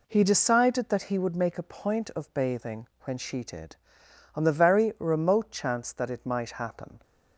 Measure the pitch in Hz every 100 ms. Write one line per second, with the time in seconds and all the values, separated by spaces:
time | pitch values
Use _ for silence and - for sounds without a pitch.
0 | _ 208 196 202 - 233 247 247 233 196
1 | - 196 185 170 175 175 170 - 202 220
2 | 214 - 143 147 131 123 120 110 117 _
3 | - 127 - 131 117 82 80 - _ _
4 | _ - _ - 156 147 170 202 220 -
5 | 165 156 165 208 220 - 139 123 - -
6 | 123 120 123 123 117 - 117 - - -
7 | _ _ _